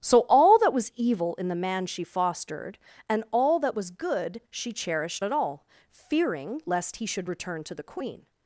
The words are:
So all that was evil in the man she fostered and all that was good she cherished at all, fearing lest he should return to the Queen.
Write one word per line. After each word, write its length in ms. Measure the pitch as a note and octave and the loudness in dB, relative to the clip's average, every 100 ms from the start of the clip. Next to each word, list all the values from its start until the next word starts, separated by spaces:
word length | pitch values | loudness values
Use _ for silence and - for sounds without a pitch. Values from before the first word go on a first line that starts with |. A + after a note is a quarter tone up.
So 240 | - A#3+ A#3 | 6 4 8
all 280 | C4 E4+ A4+ | 6 8 8
that 140 | G#4+ | 6
was 180 | C4 G#3+ | 2 -4
evil 400 | - A#3+ G#3 E3+ | -2 0 0 -2
in 120 | - F3+ | -2 -4
the 80 | |
man 300 | F3 F#3 F#3+ | -2 -2 -2
she 180 | F#3 - | -4 -6
fostered 760 | E3+ F#3 F3+ E3+ - D#3 - - - - - | -6 -2 -2 -2 -10 -10 -10 -14 -20 -20 -4
and 160 | A3 A3 | -4 0
all 280 | A#3 C4+ E4 | 2 2 2
that 160 | C#4 | 0
was 160 | A3 F3+ | -2 -8
good 500 | F3+ F4 A3 E3+ G#3+ _ | -8 -4 -2 -4 -10 _
she 240 | - B3 | -10 -8
cherished 500 | A3 - D#3+ E3 - | -8 -4 -4 -4 -6
at 80 | G3+ | -2
all, 340 | D4 F3+ D3 _ _ _ | -2 -2 -6 _ _ _
fearing 720 | _ _ D4+ E4 D3+ D3 C#4+ | _ _ 0 0 -2 -6 -8
lest 320 | - F3 E3+ - | -2 -2 -2 -8
he 80 | |
should 240 | A3 - F3+ | -6 -6 -6
return 360 | F3 - E3 | -8 -6 -8
to 100 | D#3+ | -8
the 80 | D3+ | -12
Queen. 440 | - - B3 B2+ _ _ | -10 -8 -8 -10 _ _